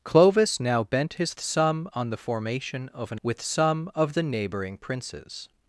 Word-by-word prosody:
Clovis 195 Hz, +4 st, +7 dB
now 120 Hz, -2 st, +1 dB
bent 135 Hz, +9 st, -1 dB
his 175 Hz, -2 st, -2 dB
some 160 Hz, +2 st, +1 dB
on 120 Hz, -1 st, -3 dB
the 110 Hz, -, -5 dB
formation 125 Hz, +3 st, -5 dB
of 120 Hz, -3 st, -10 dB
an 110 Hz, -, -8 dB
with 120 Hz, 0 st, -3 dB
some 160 Hz, +2 st, +1 dB
of 155 Hz, -1 st, +1 dB
the 170 Hz, -, +1 dB
neighboring 100 Hz, -8 st, -4 dB
princes. 125 Hz, -, -9 dB
130 Hz, 170 wpm, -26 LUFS, 115-160 Hz, -, Clovis